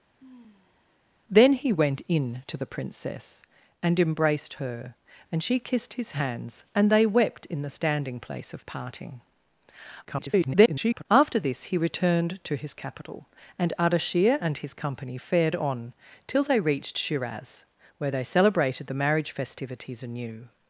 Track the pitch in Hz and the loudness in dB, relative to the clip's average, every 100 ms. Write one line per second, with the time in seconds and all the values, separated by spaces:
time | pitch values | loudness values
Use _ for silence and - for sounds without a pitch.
0 | _ _ 262 254 226 196 _ _ _ _ | _ _ -20 -20 -20 _ _ _ _ _
1 | _ _ _ 196 262 262 277 165 147 135 | _ _ _ 8 8 6 2 2 2 0
2 | - 165 127 127 - 131 127 - 131 - | 0 0 0 -6 -8 -8 -8 -6 -8 -6
3 | - - - - _ _ _ _ 170 175 | -8 -8 -12 -16 _ _ _ _ 0 2
4 | 165 156 156 151 - - 131 120 123 - | 2 4 2 2 -4 -8 -8 -6 -12 -16
5 | _ - _ 165 - 247 - 247 - - | _ -20 _ -4 0 -2 0 -4 -2 -8
6 | 233 143 139 117 117 - - 208 208 214 | -6 -4 -4 -4 -10 -12 -4 2 6 6
7 | 220 208 208 - - 147 143 - 160 147 | 6 4 2 -2 -8 -6 -6 -2 -2 0
8 | 135 123 - 127 - - - 139 123 - | -4 -8 -10 -10 -8 -12 -12 -10 -8 -8
9 | - 123 _ _ _ _ _ - - - | -10 -14 _ _ _ _ _ -20 -20 -20
10 | - 139 135 196 147 180 214 151 226 - | -8 -6 0 0 2 6 4 4 -2 -4
11 | - 226 294 226 147 123 - 180 165 - | 4 4 4 2 -2 -4 -4 0 0 0
12 | 180 170 170 190 - 143 147 - 135 - | 2 2 0 -6 -6 -6 -6 -10 -10 -12
13 | - - - _ - - 175 - 170 170 | -14 -14 -16 _ -20 -2 -2 2 2 2
14 | - 175 202 294 170 143 139 - 147 131 | 2 2 2 2 -2 -4 -8 -6 -6 -6
15 | 127 127 - 180 160 170 147 123 117 - | -8 -10 0 2 2 0 -2 -4 -8 -16
16 | - - - 180 185 254 156 143 - - | -20 -18 -2 0 2 2 2 0 -4 -6
17 | - 147 120 110 - - _ _ _ _ | -4 -2 -4 -6 -10 -18 _ _ _ _
18 | 143 131 127 180 208 190 135 - 135 135 | -2 -2 2 6 6 6 0 0 -6 0
19 | 143 156 147 - 131 - 123 127 - 120 | 2 2 0 -6 -6 -6 -10 -10 -10 -10
20 | 123 120 120 110 117 _ | -8 -8 -8 -10 -18 _